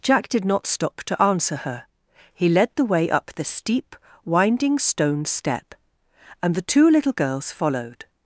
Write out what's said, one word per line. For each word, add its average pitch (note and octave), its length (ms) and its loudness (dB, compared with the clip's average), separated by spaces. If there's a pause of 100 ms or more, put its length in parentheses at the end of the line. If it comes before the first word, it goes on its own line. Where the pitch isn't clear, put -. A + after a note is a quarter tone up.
Jack - 280 2
did G#3 160 0
not G3 200 0
stop - 380 -6
to - 180 -2
answer F#3 360 0
her; B2 280 -10 (480)
he F3 160 0
led F3+ 260 4
the C#4+ 100 2
way F3 240 0
up - 260 -2
the D#3 80 -8
steep, - 520 -4 (300)
winding A3+ 540 2
stone D3 460 -2
step, - 500 -6 (680)
and F3 140 0
the F3+ 60 -2
two D4+ 280 4
little D4 240 4
girls C3+ 380 -4
followed. B2 540 -4 (200)